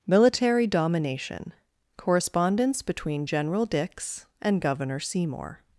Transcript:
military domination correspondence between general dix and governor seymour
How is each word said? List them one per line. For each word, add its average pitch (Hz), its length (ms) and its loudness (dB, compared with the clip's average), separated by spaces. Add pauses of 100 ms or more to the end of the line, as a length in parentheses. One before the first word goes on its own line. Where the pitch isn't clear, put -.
military 240 580 6
domination 165 880 -2 (420)
correspondence 190 840 0
between 147 460 -4
general 160 400 -2
dix - 600 -6 (160)
and 202 200 0
governor 139 380 -2
seymour 156 600 -4 (180)